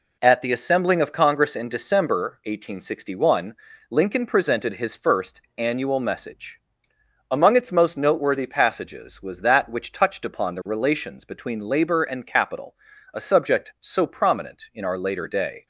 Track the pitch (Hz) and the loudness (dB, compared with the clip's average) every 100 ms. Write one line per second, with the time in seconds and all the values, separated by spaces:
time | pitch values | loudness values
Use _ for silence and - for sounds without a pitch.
0 | _ _ 123 127 127 120 - 180 180 175 | _ _ 4 6 2 -2 2 2 4 2
1 | 147 - 151 147 143 - 120 117 - 196 | 0 4 2 4 0 0 -6 -6 0 0
2 | 156 98 90 _ 110 107 - 95 - - | 2 -2 -4 _ -8 -8 -8 -12 -8 -10
3 | - 95 160 107 92 - - - _ 123 | -8 0 2 2 -2 -16 -20 -20 _ 0
4 | 202 254 240 208 160 117 120 98 117 - | 0 -2 0 0 2 0 -2 -4 -6 -2
5 | 170 98 - - _ - 117 123 135 135 | 2 2 0 -14 _ -6 -4 -2 -2 -2
6 | 117 92 - - - - _ _ _ _ | -2 -4 -6 -14 -20 -20 _ _ _ _
7 | _ _ _ 139 180 247 240 175 170 - | _ _ _ 4 4 4 2 2 2 2
8 | 147 160 143 139 127 143 120 - 90 65 | 0 2 0 -2 -4 2 0 0 -12 -14
9 | 62 - 95 90 107 135 - 117 - - | -16 -14 -12 -2 4 4 2 -8 -8 0
10 | 190 - 110 - 95 90 95 110 131 151 | 0 0 -10 -4 -4 -4 -6 -2 0 -2
11 | - 65 - 98 127 110 104 143 165 165 | -6 -14 -16 -12 -8 -8 -2 -2 0 0
12 | 160 127 117 127 101 - - _ _ - | -2 -6 -2 0 0 -6 -12 _ _ -20
13 | - 110 - 185 - 113 - _ - - | -12 -10 2 2 4 0 -2 _ -4 -2
14 | 160 - 196 117 71 - - - 95 92 | -2 0 0 0 -6 -16 -18 -8 -4 -2
15 | 95 92 82 101 82 65 | -2 -4 -4 -4 -4 -6